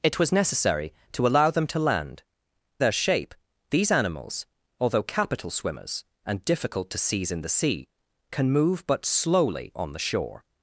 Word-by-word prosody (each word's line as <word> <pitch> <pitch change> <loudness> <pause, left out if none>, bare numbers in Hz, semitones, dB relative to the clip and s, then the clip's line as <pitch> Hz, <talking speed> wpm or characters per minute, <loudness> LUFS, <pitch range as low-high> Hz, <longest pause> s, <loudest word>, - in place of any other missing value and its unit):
It 155 - +3
was 170 -3 +3
necessary 130 - +2 0.2
to 125 - +2
allow 150 +5 +6
them 165 -1 0
to 160 - -3
land, 85 - -1 0.5
their - - +3
shape, - - +1 0.4
these 185 +8 +3
animals, 75 -8 -1 0.3
although - - +2
capital - - -2
swimmers - - -4 0.2
and 100 -3 -5
difficult 95 - -2
to - - -6
seize 95 -4 0
in 85 -3 -5
the 80 - -8
sea, - - +1 0.4
can 130 -1 0
move 160 +6 +2
but 140 - 0
slowly 170 -2 +2
on 90 -5 -6
the 80 - -11
shore. 80 - -3
135 Hz, 165 wpm, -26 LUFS, -, 0.5 s, allow